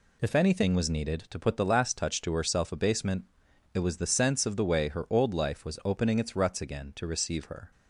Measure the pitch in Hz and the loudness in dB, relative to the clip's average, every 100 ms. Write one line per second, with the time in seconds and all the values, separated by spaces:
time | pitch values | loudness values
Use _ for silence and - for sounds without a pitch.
0 | _ _ 117 147 190 185 95 90 82 78 | _ _ 0 4 4 4 4 4 2 0
1 | 76 82 - 87 113 - 98 117 127 - | -2 -4 -6 -2 -2 0 2 2 2 -2
2 | 76 - - 82 80 90 82 80 98 113 | -4 -2 -2 -2 0 -2 -2 0 0 0
3 | 98 95 - _ _ _ _ 98 90 82 | -2 -4 -6 _ _ _ _ -2 0 -2
4 | 85 - 127 139 113 101 95 80 76 80 | -2 2 2 0 -2 0 2 2 2 -4
5 | - 113 131 87 73 76 - - 101 98 | 0 0 2 0 -2 -4 -10 -6 -4 0
6 | 113 110 113 95 92 - 76 71 69 - | 2 0 -2 0 0 0 -8 -8 -10 -8
7 | 85 80 - 80 - 60 - _ | -6 -4 -2 -4 -6 -14 -14 _